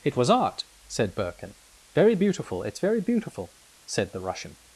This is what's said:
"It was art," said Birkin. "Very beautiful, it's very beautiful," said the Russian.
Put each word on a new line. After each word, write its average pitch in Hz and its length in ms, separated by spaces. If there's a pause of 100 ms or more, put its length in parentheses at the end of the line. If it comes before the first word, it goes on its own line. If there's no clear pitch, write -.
"It 139 140
was 123 120
art," 208 360 (220)
said 104 280
Birkin. 92 400 (380)
"Very 214 220
beautiful, 180 480
it's 107 160
very 214 220
beautiful," 196 520 (320)
said - 280
the 95 80
Russian. 90 360 (180)